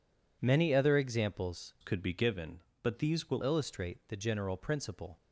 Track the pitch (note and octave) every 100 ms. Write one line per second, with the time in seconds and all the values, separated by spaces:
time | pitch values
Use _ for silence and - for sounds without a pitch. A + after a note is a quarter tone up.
0 | _ _ _ _ A#2+ C#3 E3 C3+ C#3+ C#3+
1 | C3+ A#2 G#2 - F2+ F2 - _ - F#2+
2 | F#2 E2 A#2 F#2+ D#2 E2 _ _ B2 G#2+
3 | D3+ E3 - B2+ C3 D#3+ - - F2+ -
4 | _ G#2 A2+ G#2+ G2 F#2+ - D3+ - F2+
5 | E2+ E2+ _